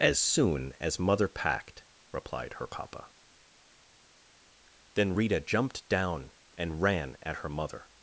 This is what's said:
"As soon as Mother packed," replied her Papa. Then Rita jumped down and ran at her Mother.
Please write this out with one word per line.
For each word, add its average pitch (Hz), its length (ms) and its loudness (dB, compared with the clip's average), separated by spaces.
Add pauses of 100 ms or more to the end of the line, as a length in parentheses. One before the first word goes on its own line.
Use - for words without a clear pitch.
"As 78 160 4
soon 71 600 2
as 78 180 -2
Mother 98 300 4
packed," - 560 -4 (280)
replied - 420 -8
her - 120 -8
Papa. - 440 -12 (1900)
Then 98 200 2
Rita 101 280 2
jumped 123 480 -2
down 87 420 0 (260)
and 82 240 -2
ran 82 400 0
at 78 180 -6
her - 100 -8
Mother. 76 400 -6 (140)